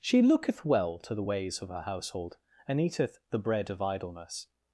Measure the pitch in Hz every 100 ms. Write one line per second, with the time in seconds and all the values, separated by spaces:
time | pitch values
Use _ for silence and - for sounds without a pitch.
0 | - 247 247 311 - - 151 117 87 85
1 | - 107 101 101 92 - 92 90 90 95
2 | - 95 87 - _ _ - 139 170 -
3 | 131 - _ 113 107 110 101 95 98 98
4 | 92 85 85 - - _ _